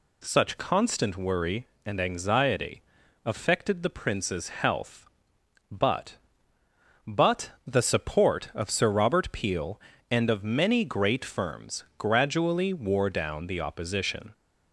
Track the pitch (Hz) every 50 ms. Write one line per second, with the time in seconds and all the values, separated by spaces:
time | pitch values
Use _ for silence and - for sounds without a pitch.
0 | _ _ _ _ - - - 143 113 - - - - - 175 196 233 233 - -
1 | 131 107 90 95 92 92 92 87 85 85 95 117 127 _ _ _ _ 107 104 95
2 | 90 92 90 87 87 98 107 127 139 135 104 82 78 76 - - _ _ _ _
3 | _ _ _ _ _ 120 117 - - - 180 - - - 196 175 170 175 _ -
4 | - 127 101 98 95 - 98 87 - - - - - 127 90 60 - - - -
5 | _ _ _ _ _ _ _ _ _ _ _ _ _ _ 104 95 143 131 92 -
6 | - - - _ _ _ _ _ _ _ _ _ _ _ _ _ _ _ _ _
7 | _ 113 104 101 156 208 240 - - - - _ _ - 123 127 - - - 110
8 | - - - 208 208 147 82 - - - - 123 107 - - - 123 110 101 104
9 | 104 117 151 180 185 - - - - 104 92 85 73 85 104 _ - - - _
10 | _ _ 123 117 117 113 113 101 101 107 113 139 170 208 247 240 214 - - -
11 | 101 101 120 131 - - - - 98 82 65 57 57 - - - - _ _ _
12 | - 104 110 120 139 143 - 165 170 170 170 175 185 196 190 165 113 95 98 98
13 | 98 101 87 92 78 78 76 76 85 90 95 85 76 71 - - 85 85 101 98
14 | 92 - - - - 107 - _ _ _ _ _ _ _